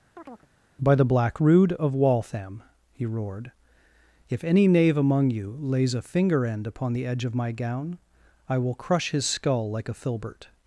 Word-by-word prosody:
"By 140 +1 +6
the 140 - +5
black 125 +1 +1
rood 180 +4 +6
of 150 -5 -2
Waltham!" 115 -6 -1 0.3
he 130 - -8
roared, 110 +1 -7 0.8
"if 125 - -5
any 190 +4 +5
knave 165 -4 +5
among 140 -2 +3
you 110 +1 -7
lays 130 -2 0
a 120 - -3
finger 165 -1 0
end 110 -1 -6
upon 120 +3 -5
the 125 +2 -3
edge 125 0 -4
of 125 -2 -5
my 120 -1 -2
gown, 125 +9 -6 0.5
I 130 - -1
will 125 -1 -2
crush 175 +2 -1
his 145 -6 -1
skull 120 -8 -1
like 110 +3 -7
a 120 - -6
filbert!" 115 0 -9
125 Hz, 175 wpm, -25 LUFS, 115-145 Hz, 0.8 s, By